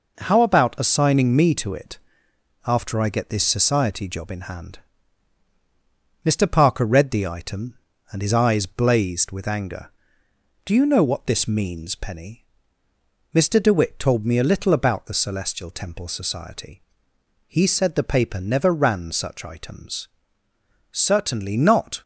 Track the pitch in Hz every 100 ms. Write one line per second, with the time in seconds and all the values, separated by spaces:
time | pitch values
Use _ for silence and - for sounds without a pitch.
0 | _ - - 214 233 170 123 - 120 -
1 | 143 139 127 127 170 - 104 85 - -
2 | _ _ _ _ _ _ - 120 - 113
3 | 110 101 - 107 - 104 - 143 123 -
4 | 95 90 82 90 92 87 85 - _ _
5 | _ _ _ _ _ _ _ _ _ _
6 | _ _ 160 - 196 - 139 - 113 127
7 | 139 110 92 87 - 98 123 - _ _
8 | _ 101 101 113 120 107 95 - 120 120
9 | 95 87 - 95 98 104 95 - - _
10 | _ _ _ _ _ _ - 226 294 277
11 | 139 - - - - 107 95 85 80 -
12 | - 85 87 117 _ _ _ _ _ _
13 | _ _ _ 160 - 220 214 180 - -
14 | 139 120 107 120 131 190 196 147 127 98
15 | - 104 - 98 - - 85 - 92 82
16 | 87 - 95 87 82 - 78 - _ _
17 | _ _ _ _ _ 160 190 - 185 160
18 | - 135 120 95 95 131 185 165 139 98
19 | 85 - 87 - 85 80 - - - -
20 | - _ _ _ _ _ _ _ _ -
21 | - 208 - 113 95 107 156 226 - -